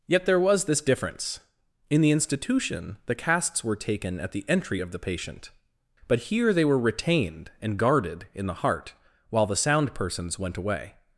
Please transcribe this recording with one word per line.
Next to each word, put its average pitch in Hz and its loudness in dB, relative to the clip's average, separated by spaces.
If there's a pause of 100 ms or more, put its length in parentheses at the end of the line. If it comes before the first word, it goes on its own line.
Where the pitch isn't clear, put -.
Yet 180 2
there 185 4
was 190 4
this 151 2
difference, - -2 (500)
in 151 4
the 151 6
institution 143 -2
the - -2
casts - -2
were 107 0
taken 101 -4
at 87 -8
the 101 -6
entry 147 0
of 90 -6
the 90 -10
patient; - -8 (560)
but 120 2
here 226 0
they 165 4
were 139 4
retained 113 0 (100)
and 104 -2
guarded 101 0
in 98 -6
the 87 -4
heart - -4 (360)
while 110 2
the 101 -2
sound 147 2
persons 87 -4
went 92 -4
away. 90 -4 (240)